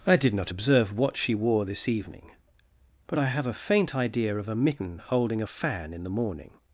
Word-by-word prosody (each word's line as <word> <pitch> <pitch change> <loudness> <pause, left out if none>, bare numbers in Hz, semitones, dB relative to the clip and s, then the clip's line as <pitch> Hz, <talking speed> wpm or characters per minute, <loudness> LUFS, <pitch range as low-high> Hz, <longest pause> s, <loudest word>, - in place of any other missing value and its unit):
"I 185 - +9
did 130 -9 +3
not 95 -3 -2
observe 105 +3 +3
what 135 +2 +1
she 120 - +2
wore 110 -1 +2
this 100 +6 -3
evening; 100 -8 -4 0.8
but 155 - -1
I 145 - +3
have 135 0 -1
a 120 - -1
faint 200 - +2
idea 115 -4 0
of 105 0 -5
a 110 - -4
mitten 115 - -1
holding 120 -3 +1
a 110 - -3
fan 85 -5 -4
in 85 +1 -10
the 90 - -7
morning." 100 -4 -4
110 Hz, 215 wpm, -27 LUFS, 100-130 Hz, 0.8 s, I